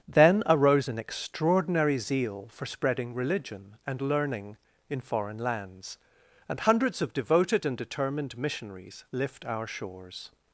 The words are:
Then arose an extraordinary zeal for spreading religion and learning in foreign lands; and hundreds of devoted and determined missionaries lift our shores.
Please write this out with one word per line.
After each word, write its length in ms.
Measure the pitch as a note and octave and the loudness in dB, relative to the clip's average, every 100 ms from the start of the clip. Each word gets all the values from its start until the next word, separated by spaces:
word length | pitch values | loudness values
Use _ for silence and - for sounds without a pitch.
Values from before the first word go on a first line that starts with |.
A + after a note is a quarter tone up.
| - | 4
Then 360 | - D#3+ G3+ G3+ | 8 8 8 4
arose 420 | D#3 C#3 C#3+ C3 | 6 6 6 2
an 100 | A2+ | -6
extraordinary 1000 | A2 - - - D#3+ F#3 D#3+ E3+ D3+ C3+ | -8 -10 -10 -2 2 2 2 2 2 0
zeal 500 | G#2 C3+ A#2 G2+ G#2+ | 0 -2 -2 -4 -12
for 160 | - - | -12 -12
spreading 480 | - C#3 B2 A#2+ | -2 0 0 -4
religion 600 | A#2+ B2+ F#3+ C#3 G2 G2+ A2 - | -4 -2 -2 -4 -12 -14 -12 -8
and 140 | C3 | -4
learning 560 | C#3 D3 D3 A2+ G2+ G2+ _ _ _ | -2 0 0 -4 -8 -16 _ _ _
in 120 | C3+ | -8
foreign 380 | - A2+ G#2 A2 | -4 -4 -4 -4
lands; 600 | A#2+ A2+ F#2+ F#2 - - _ _ _ _ - | -4 -4 -8 -14 -16 -18 _ _ _ _ -8
and 120 | - | 0
hundreds 420 | - A3+ F3 - | 2 4 2 -2
of 120 | D#3 | -4
devoted 520 | - A2 E3 G3 G#3+ D3 | -2 2 2 4 0 -2
and 100 | B2 | -4
determined 600 | A#2 - C3+ C#3+ C#3 A2+ | -8 -4 -2 -2 -6 -4
missionaries 680 | C#3+ - G#2+ F#2+ F#2 - _ | -6 -6 -10 -14 -16 -18 _
lift 340 | B2+ C3+ - B2 | -4 -4 -6 -6
our 200 | A2+ A2 | -6 -6
shores. 680 | - G2+ F#2 F#2 - - _ _ | -8 -10 -10 -14 -16 -16 _ _